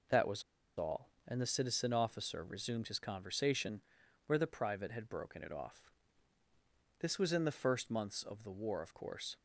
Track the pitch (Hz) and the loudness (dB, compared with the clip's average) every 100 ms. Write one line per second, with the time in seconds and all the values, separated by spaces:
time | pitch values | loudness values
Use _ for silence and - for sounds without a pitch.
0 | _ 127 - 101 - _ _ - 82 - | _ 6 6 0 -6 _ _ -4 -2 -2
1 | - _ - 123 120 - 127 - 123 117 | -6 _ -4 0 2 2 2 2 4 4
2 | 117 - - 80 80 95 - 117 110 104 | 4 0 -4 -4 -6 -6 -2 -2 -2 -4
3 | - 98 92 - 143 135 113 107 _ _ | -4 -6 -4 2 2 2 0 -6 _ _
4 | - _ - 151 160 - 110 101 98 113 | -20 _ 0 2 2 0 0 0 -2 -4
5 | 113 82 - - - 73 62 - - _ | -4 -6 -6 -8 -6 -6 -6 -10 -20 _
6 | _ _ _ _ _ _ _ _ _ _ | _ _ _ _ _ _ _ _ _ _
7 | 165 - 180 170 160 - 131 127 - 110 | -4 0 2 4 2 2 2 2 0 -2
8 | 104 - - 107 110 95 110 92 82 - | 0 -6 -8 -8 -8 -4 -2 -2 -4 -8
9 | - - - - | -8 -6 -8 -8